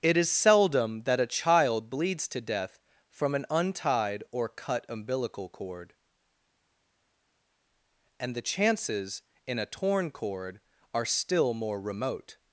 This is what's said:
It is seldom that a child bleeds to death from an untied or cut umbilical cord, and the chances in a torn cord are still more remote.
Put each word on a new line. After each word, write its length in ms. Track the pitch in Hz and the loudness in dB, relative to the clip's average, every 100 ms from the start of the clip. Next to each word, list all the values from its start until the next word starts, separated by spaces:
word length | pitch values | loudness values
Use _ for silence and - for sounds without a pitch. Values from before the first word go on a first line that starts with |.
It 160 | 165 170 | 4 4
is 140 | 170 | 2
seldom 720 | - 214 208 196 139 113 113 | 4 6 8 6 2 0 -2
that 160 | 120 127 | 0 2
a 80 | 120 | 2
child 640 | - 170 170 139 113 113 | 0 4 6 6 2 -2
bleeds 360 | 131 180 170 - | -4 -2 -2 -6
to 120 | 131 | -8
death 380 | 113 104 95 _ _ _ _ | -4 -4 -4 _ _ _ _
from 280 | - 143 | -2 0
an 100 | 143 139 | 0 0
untied 720 | 160 180 190 156 123 104 104 - | 0 0 -2 0 2 0 -4 -6
or 180 | 127 113 | -4 -4
cut 360 | - - 120 - | -6 -4 -4 -4
umbilical 580 | 110 107 131 117 - 92 | -10 -4 -4 -4 -6 -10
cord, 460 | - 95 90 87 _ _ _ _ _ _ _ _ _ _ _ _ _ _ _ _ _ _ _ _ _ _ _ | -8 -10 -10 -14 _ _ _ _ _ _ _ _ _ _ _ _ _ _ _ _ _ _ _ _ _ _ _
and 140 | 127 | -4
the 60 | 120 | -4
chances 840 | - - 208 220 - 107 98 - _ _ | -4 2 2 2 -2 -4 -4 -10 _ _
in 140 | - 120 | -6 -6
a 60 | |
torn 460 | 107 - 190 196 170 | -6 -2 0 0 -2
cord 500 | - 107 95 92 95 _ _ _ | -4 -6 -4 -8 -12 _ _ _
are 100 | 117 | -4
still 480 | 113 - - 180 131 | -2 -4 0 2 2
more 280 | 113 110 101 | 0 -2 -2
remote. 580 | 101 101 131 95 - - _ | -4 -4 -4 -4 -10 -20 _